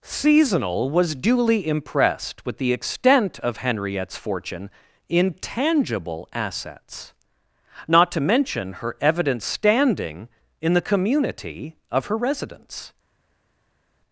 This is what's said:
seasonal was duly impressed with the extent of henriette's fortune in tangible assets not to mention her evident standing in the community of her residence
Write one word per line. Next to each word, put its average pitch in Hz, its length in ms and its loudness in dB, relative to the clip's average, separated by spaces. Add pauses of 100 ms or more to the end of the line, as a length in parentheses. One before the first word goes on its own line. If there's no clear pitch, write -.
seasonal 156 880 2
was 156 260 2
duly 226 520 2
impressed 143 760 0
with - 140 -6
the 123 160 0
extent 240 680 2
of 120 160 -2
henriette's 98 600 -2
fortune 95 540 -6 (380)
in 180 260 2
tangible 123 1000 -2
assets - 800 -8 (760)
not 170 240 6
to - 80 -2
mention 143 540 0
her 117 260 -8
evident 147 440 0
standing 131 840 0 (320)
in 165 140 0
the 175 80 4
community 180 920 -2 (160)
of 135 160 0
her 214 100 -2
residence - 760 -8 (1200)